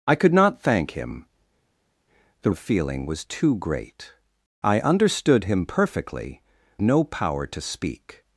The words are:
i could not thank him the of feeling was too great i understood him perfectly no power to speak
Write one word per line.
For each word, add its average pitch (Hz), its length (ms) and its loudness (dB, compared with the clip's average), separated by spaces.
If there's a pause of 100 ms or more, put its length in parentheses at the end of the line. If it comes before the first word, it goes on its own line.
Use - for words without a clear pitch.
i 147 80 4
could 170 180 4
not 190 280 4
thank 98 300 2
him 60 340 -10 (1160)
the 110 80 2
of 90 100 0
feeling 69 480 -2
was 78 180 -8
too 143 320 -2
great 73 560 -8 (500)
i 104 180 2
understood 156 640 2
him 92 220 -2
perfectly 73 760 -6 (400)
no 135 220 2
power 73 440 -4
to 80 140 -12
speak - 600 -10 (120)